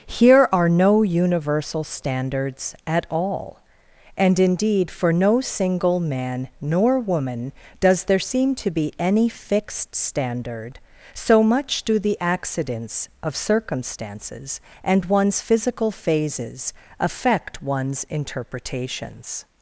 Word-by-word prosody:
Here 260 Hz, +3 st, +7 dB
are 175 Hz, -2 st, +4 dB
no 195 Hz, +5 st, +6 dB
universal 170 Hz, -5 st, 0 dB
standards 135 Hz, -1 st, -4 dB
at 165 Hz, +1 st, 0 dB
all, 180 Hz, +4 st, -4 dB, 0.6 s
and 185 Hz, -1 st, +4 dB
indeed 185 Hz, 0 st, +2 dB
for 170 Hz, -2 st, +1 dB
no 200 Hz, +8 st, +4 dB
single 185 Hz, -6 st, 0 dB
man 130 Hz, -5 st, -4 dB
nor 190 Hz, -, +2 dB
woman 135 Hz, -, -3 dB, 0.3 s
does 185 Hz, -1 st, +4 dB
there 195 Hz, 0 st, +3 dB
seem 260 Hz, +6 st, 0 dB
to 205 Hz, -5 st, -3 dB
be 160 Hz, -3 st, -2 dB
any 210 Hz, +7 st, +3 dB
fixed 210 Hz, -2 st, -4 dB
standard, 120 Hz, -3 st, -4 dB, 0.3 s
so 225 Hz, -1 st, +5 dB
much 250 Hz, +5 st, +1 dB
do 220 Hz, -1 st, +2 dB
the 205 Hz, 0 st, -1 dB
accidents 160 Hz, -10 st, -3 dB
of 155 Hz, -3 st, -5 dB
circumstances 130 Hz, -, -4 dB, 0.2 s
and 190 Hz, -1 st, +2 dB
one's 200 Hz, +1 st, +3 dB
physical 225 Hz, -1 st, 0 dB
phases 150 Hz, -, -3 dB, 0.3 s
affect -, -, -1 dB
one's 135 Hz, 0 st, -3 dB
interpretations. 130 Hz, -3 st, -7 dB
175 Hz, 115 wpm, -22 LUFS, 135-205 Hz, 0.6 s, Here